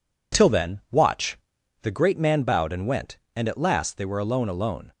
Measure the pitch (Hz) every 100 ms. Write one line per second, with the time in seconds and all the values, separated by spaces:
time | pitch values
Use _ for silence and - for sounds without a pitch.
0 | _ _ _ - 196 98 87 98 _ 127
1 | 143 - - - _ _ _ _ 113 95
2 | 175 165 156 151 127 95 80 90 101 131
3 | - - _ - 110 - 180 110 - -
4 | 98 101 104 127 110 90 107 80 - _